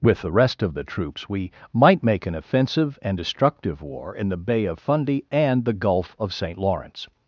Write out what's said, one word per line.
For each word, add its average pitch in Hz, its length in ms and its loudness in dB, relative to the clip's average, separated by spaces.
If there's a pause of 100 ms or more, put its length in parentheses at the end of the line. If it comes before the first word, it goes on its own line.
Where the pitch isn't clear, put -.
With 107 200 4
the 85 80 -4
rest 117 320 2
of 87 100 -2
the 71 100 -6
troops - 460 -8
we 98 220 -6 (200)
might 156 300 6
make 110 240 2
an 87 80 -2
offensive 135 680 -2
and 95 160 -2
destructive 85 640 -2
war 71 340 -10
in 101 140 -2
the 92 80 -2
Bay 110 260 0
of 85 160 -4
Fundy 143 500 0
and 131 360 2
the 117 80 0
Gulf 92 480 0
of 104 120 -4
Saint 85 240 -8
Lawrence. 90 520 -4 (180)